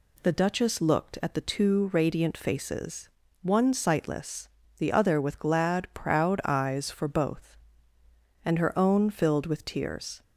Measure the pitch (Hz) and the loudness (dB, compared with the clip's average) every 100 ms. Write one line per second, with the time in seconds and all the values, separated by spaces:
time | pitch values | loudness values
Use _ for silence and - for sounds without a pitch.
0 | _ _ 185 165 190 - 233 - 160 139 | _ _ -2 2 0 2 0 2 4 2
1 | - - - 156 - - 202 196 196 180 | 0 -8 -4 -4 -4 0 2 2 2 2
2 | 160 160 165 - - - - - - - | 2 2 -2 -2 -4 -4 -4 -6 -8 -12
3 | - _ _ _ 175 208 262 254 180 156 | -18 _ _ _ 0 2 2 2 0 0
4 | - - - - - _ _ - 160 - | -2 -8 -8 -14 -16 _ _ -4 2 2
5 | 202 151 139 - 151 160 165 180 - - | 4 2 0 -4 0 0 0 -2 -6 -10
6 | - 151 170 196 - 139 135 135 143 - | 0 2 2 0 0 -2 0 -4 -6 -6
7 | 151 160 143 - - - - _ _ _ | -2 0 -2 -4 -18 -20 -20 _ _ _
8 | - _ _ _ 175 165 170 - 190 202 | -20 _ _ _ -2 0 0 2 2 4
9 | 208 - 160 147 165 151 - 143 143 78 | 0 0 2 2 -2 -6 -6 -6 -6 -8
10 | - - _ | -12 -14 _